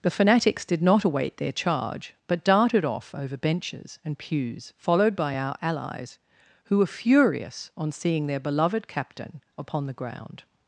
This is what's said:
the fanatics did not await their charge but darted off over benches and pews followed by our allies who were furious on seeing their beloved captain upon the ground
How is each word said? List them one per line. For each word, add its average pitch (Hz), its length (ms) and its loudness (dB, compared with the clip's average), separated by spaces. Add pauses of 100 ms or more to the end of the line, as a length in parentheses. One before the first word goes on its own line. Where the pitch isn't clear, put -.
the 175 100 2
fanatics 214 540 4
did 165 160 0
not 190 240 6
await 139 340 0
their 143 140 -4
charge - 600 -4 (120)
but 175 180 -2
darted 196 420 4
off 117 280 -6
over 139 220 -6
benches - 680 -4
and 151 140 -6
pews 120 600 -6
followed 196 360 2
by 143 220 -2
our 135 260 -4
allies 151 580 -6 (460)
who 202 140 2
were 196 80 4
furious 226 880 2
on 156 140 -2
seeing 156 360 -2
their 139 120 -2
beloved 156 480 0
captain - 540 -8 (160)
upon 143 300 -4
the 131 80 -8
ground - 500 -12 (220)